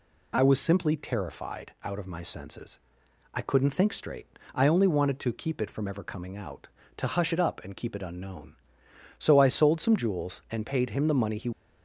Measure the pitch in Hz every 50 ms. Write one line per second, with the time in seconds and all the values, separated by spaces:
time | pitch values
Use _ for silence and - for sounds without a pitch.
0 | _ _ _ _ _ _ - 135 135 135 139 - - - 170 180 - - - -
1 | - - 123 110 92 80 - - - - - - - - - _ - 98 101 98
2 | 92 95 90 85 87 - - 78 73 65 - - - - - _ _ _ _ _
3 | _ _ _ _ _ _ - 135 - - - 131 131 143 - - 196 214 - -
4 | - - 67 - - _ _ - - - - 131 135 147 160 185 196 190 151 147
5 | 143 143 135 139 - 123 113 - - 160 156 - 110 - - - 104 98 95 101
6 | 90 - - 95 87 92 95 104 98 76 67 - - - _ _ _ _ _ -
7 | - 120 - 175 165 - 165 165 180 123 - - - 98 95 - - 113 - 98
8 | 92 87 87 90 95 95 92 78 73 73 - _ _ _ _ _ _ _ - -
9 | - - - _ - - 143 139 139 135 - - 156 147 165 160 - 226 226 160
10 | 120 110 95 87 82 92 - - _ _ - 110 104 - 143 127 127 120 101 135
11 | 147 156 151 135 113 107 110 104 - 120 117 _ _ _ _ _